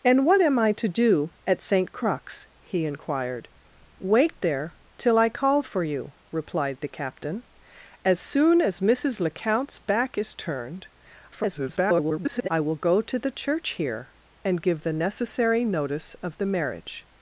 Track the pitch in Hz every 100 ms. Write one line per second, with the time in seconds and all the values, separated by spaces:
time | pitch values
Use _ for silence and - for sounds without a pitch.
0 | 247 262 277 381 330 254 220 214 214 196
1 | 233 165 151 _ - 185 - 196 185 -
2 | 226 131 - - - _ - 180 156 143
3 | - 139 127 123 - - _ - - -
4 | 185 220 320 - 175 135 156 - _ -
5 | 247 226 226 - 269 285 285 190 160 139
6 | 139 - _ 160 156 170 139 131 147 -
7 | 139 - 143 202 - - - - - -
8 | 196 180 - 269 311 339 269 - 196 254
9 | 285 220 165 - 220 220 277 - - 208
10 | 254 - 214 - - 135 120 180 - _
11 | - - - - 226 151 135 - 190 170
12 | 151 156 180 233 190 165 151 156 175 190
13 | 220 254 269 - - 320 - - 143 113
14 | 127 _ _ _ 196 180 180 160 165 156
15 | 175 - 240 - 226 226 240 175 143 147
16 | - - 180 - 196 190 139 90 - -
17 | - _